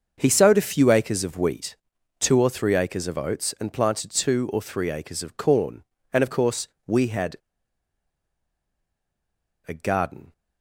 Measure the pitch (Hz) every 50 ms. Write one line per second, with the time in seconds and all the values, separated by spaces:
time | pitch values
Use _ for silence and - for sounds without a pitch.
0 | _ _ _ - - 135 - - 196 202 214 202 190 - - 143 135 123 113 110
1 | 107 - 110 92 95 87 82 90 87 85 65 - - - - _ _ _ _ _
2 | _ _ _ _ - - 135 123 123 127 - - - 104 98 92 90 90 - 95
3 | 85 90 80 78 69 80 110 - - - - _ 107 107 - - 117 107 110 -
4 | - - - - - 139 127 123 123 - - 107 - - - 98 90 85 76 78
5 | 78 - 85 80 85 78 _ - - 156 143 117 87 65 58 57 _ _ _ _
6 | _ _ - 127 131 127 - - 123 120 117 - - _ _ _ _ - 107 123
7 | 131 117 107 104 90 85 - _ _ _ _ _ _ _ _ _ _ _ _ _
8 | _ _ _ _ _ _ _ _ _ _ _ _ _ _ _ _ _ _ _ _
9 | _ _ _ _ _ _ _ _ _ _ _ _ _ - 85 78 - 104 95 95
10 | 87 - - - - - _ _ _ _ _ _